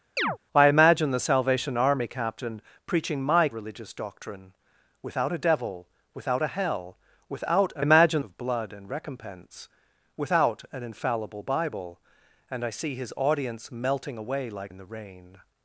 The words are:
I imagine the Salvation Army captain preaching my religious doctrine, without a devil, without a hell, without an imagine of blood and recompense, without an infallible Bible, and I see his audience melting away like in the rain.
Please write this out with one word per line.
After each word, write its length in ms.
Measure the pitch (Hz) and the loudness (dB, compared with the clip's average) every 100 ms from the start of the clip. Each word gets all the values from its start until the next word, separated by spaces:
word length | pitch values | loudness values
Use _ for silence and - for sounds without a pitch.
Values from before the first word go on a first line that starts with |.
| _ - - - _ | _ -2 -2 -2 _
I 140 | 143 143 | 6 8
imagine 460 | 147 160 165 151 | 10 8 8 2
the 80 | 127 | 0
Salvation 560 | - 135 127 131 - 120 | 2 2 4 0 0 0
Army 320 | 131 139 120 | 2 2 -2
captain 520 | 135 113 - 120 107 - _ | -4 -6 -4 -8 -8 -14 _
preaching 380 | - 170 - 143 | -2 -2 -2 -4
my 260 | 135 170 160 | 2 4 2
religious 400 | 113 107 104 107 | 0 -8 -10 -12
doctrine, 600 | - 107 - - 98 95 _ _ _ _ _ | -8 -8 -8 -10 -10 -14 _ _ _ _ _
without 280 | 123 131 131 | -6 -2 -2
a 60 | 170 | 0
devil, 480 | 170 151 113 90 - _ _ 131 | 2 2 0 -6 -14 _ _ -8
without 260 | 131 127 | -2 0
a 60 | 147 | 0
hell, 500 | 190 185 101 90 - _ _ _ | -2 -2 -2 -6 -16 _ _ _
without 440 | 135 - 175 190 156 | -8 0 2 2 0
an 100 | |
imagine 460 | 143 156 170 160 | 6 8 8 4
of 120 | 113 - | -4 -6
blood 360 | 123 120 107 | -4 -2 -4
and 180 | 101 98 | -10 -8
recompense, 800 | 143 - 123 110 92 - - - _ _ _ _ - | -8 -8 -10 -12 -14 -16 -20 -20 _ _ _ _ -6
without 460 | 143 175 135 107 - | 0 4 2 0 -10
an 100 | 135 | -10
infallible 640 | 120 110 139 117 107 104 | -10 -4 -2 -2 -4 -8
Bible, 560 | 101 139 165 107 87 87 _ _ _ _ _ | -4 -2 -2 -4 -8 -12 _ _ _ _ _
and 160 | 127 117 | -6 -6
I 60 | |
see 240 | - 156 127 | -4 -6 -6
his 180 | 123 - | -8 -2
audience 540 | 135 151 127 113 - | 0 0 -2 -6 -10
melting 480 | 120 127 139 - 117 | -4 -2 -2 -4 -8
away 320 | 110 139 123 | -6 -6 -6
like 240 | 101 98 | -8 -10
in 100 | 95 | -12
the 100 | 92 | -14
rain. 500 | 110 104 92 90 92 _ _ | -12 -12 -16 -20 -20 _ _